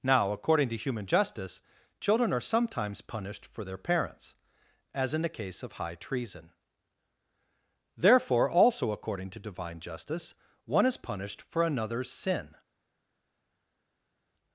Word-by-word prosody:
Now, 130 -7 +5
according 145 +6 +3
to 115 - -3
human 110 -2 -3
justice, 100 - +1 0.4
children 225 +2 +3
are - - +1
sometimes 225 - 0
punished 105 -3 -8
for 110 - -9
their 95 -1 -7
parents, 170 - -2 0.6
as 130 0 0
in 155 - +1
the 170 - 0
case 105 - -7
of - - -8
high 85 0 -5
treason. 90 -5 -6 1.4
Therefore 190 - +6
also 225 - +5
according 95 -2 -5
to 110 - -9
Divine 90 -6 -8
justice, 145 - -6 0.3
one - - +4
is 255 - +4
punished 100 +1 -7
for 170 - 0
another's 125 -5 -1
sin. - - -2
115 Hz, 130 wpm, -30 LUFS, 100-165 Hz, 1.4 s, Therefore